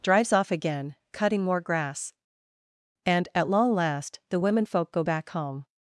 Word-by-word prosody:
Drives 210 +4 +4
off 195 -1 +4
again, 150 -5 -3 0.2
cutting 210 -1 +1
more 185 -1 +1
grass. 160 -5 -3 0.9
And, 175 -1 +3
at 175 0 +2
long 225 +5 +4
last, 150 -5 -2
the 180 - 0
womenfolk 200 -3 +1
go 170 - +1
back 160 -1 -2
home. 140 -4 -6
175 Hz, 155 wpm, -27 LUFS, 155-195 Hz, 0.9 s, Drives